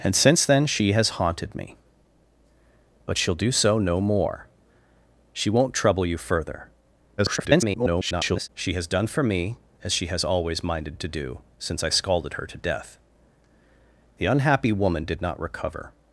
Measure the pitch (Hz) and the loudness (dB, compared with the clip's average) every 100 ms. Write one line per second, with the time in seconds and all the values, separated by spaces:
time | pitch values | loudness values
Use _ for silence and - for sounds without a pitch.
0 | 101 - 131 165 - 139 147 - 101 104 | 2 4 6 6 4 4 2 0 2 2
1 | 110 - 87 85 - - - - _ _ | 0 0 -2 -2 -8 -10 -12 -16 _ _
2 | _ _ _ _ _ _ _ _ _ _ | _ _ _ _ _ _ _ _ _ _
3 | - 90 - 82 110 - 104 110 92 87 | -6 -2 0 0 0 4 4 4 2 2
4 | 101 104 82 - - _ _ _ _ _ | 2 2 0 -4 -14 _ _ _ _ _
5 | _ _ _ - 107 113 131 - 110 92 | _ _ _ -4 0 2 2 2 2 2
6 | 90 82 - 85 73 - - _ _ _ | 0 -2 0 -2 -2 -12 -16 _ _ _
7 | _ - 98 - - 160 110 95 120 85 | _ -2 -2 0 2 2 4 0 2 2
8 | - 85 - 90 - - - 90 85 92 | 0 -2 0 0 -2 -6 -2 -2 0 0
9 | 107 - 127 92 90 123 _ _ - - | 0 0 0 0 -2 -8 _ _ -4 -4
10 | 85 85 80 92 82 80 85 82 78 78 | -2 -2 0 0 0 -4 -4 -4 -6 -8
11 | 85 78 65 65 - _ - 80 80 - | -8 -6 -8 -10 -16 _ -8 -4 0 0
12 | - 87 71 - 71 - 85 71 - - | 2 0 0 -8 -10 -6 -4 -4 -8 -20
13 | _ _ _ _ _ _ _ _ _ _ | _ _ _ _ _ _ _ _ _ _
14 | _ _ 87 139 139 139 113 101 98 80 | _ _ 2 2 4 2 2 2 0 0
15 | 76 82 87 - 85 - 80 78 - _ | -4 -4 -4 -4 -8 -6 -8 -8 -14 _
16 | _ | _